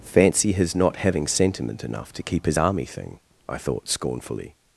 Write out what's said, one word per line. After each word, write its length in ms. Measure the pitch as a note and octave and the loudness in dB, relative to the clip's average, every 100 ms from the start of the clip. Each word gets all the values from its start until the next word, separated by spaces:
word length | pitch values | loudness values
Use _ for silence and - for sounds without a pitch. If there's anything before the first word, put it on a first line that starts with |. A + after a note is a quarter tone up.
"Fancy 480 | - - F#2+ - G#2+ | 4 6 6 4 0
his 240 | F#2+ F2 | 2 0
not 220 | F2+ F2+ - | 2 2 2
having 300 | G2 E2+ D2+ | 0 0 -2
sentiment 560 | - F#2+ F#2+ A#1 A1 | 2 2 2 -6 -6
enough 280 | - A1 - | -8 -8 -10
to 100 | - | -12
keep 240 | - F2 - | -4 -2 0
his 120 | D2+ | 2
army 280 | E2+ F#2+ | 2 0
thing!" 340 | B1 - G1+ G1+ _ _ - | -6 -10 -12 -16 _ _ -12
I 100 | - | -6
thought 300 | D2 A#1 - | -4 -4 -4
scornfully. 640 | - C2+ B1 - A1 G1+ _ _ | -4 -4 -6 -8 -10 -10 _ _